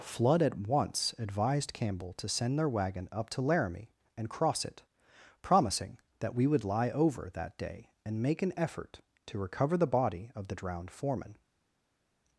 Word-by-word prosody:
Flood 150 +9 +4
at - - +3
once 135 +9 +1
advised 120 +6 0
Campbell 95 -6 -4
to 105 - -8
send 120 +9 +1
their 160 0 +3
wagon 95 -7 -2
up 110 +3 -5
to 135 - -2
Laramie 115 - +1 0.3
and 110 0 -6
cross 155 0 +1
it, - - -12 0.6
promising - - +4 0.2
that 120 - -3
we 125 +2 +4
would 145 -7 +3
lie 115 +5 +1
over 145 - +2
that - - -8
day - - -9
and 110 +1 -3
make 155 +8 +1
an 185 -2 +1
effort 165 -2 -4 0.3
to - - -7
recover 135 - +1
the 170 -2 +4
body 125 -5 +1
of 100 -3 -9
the - - -6
drowned 90 -1 -7
foreman. 120 -7 -4
115 Hz, 170 wpm, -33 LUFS, 100-145 Hz, 0.6 s, Flood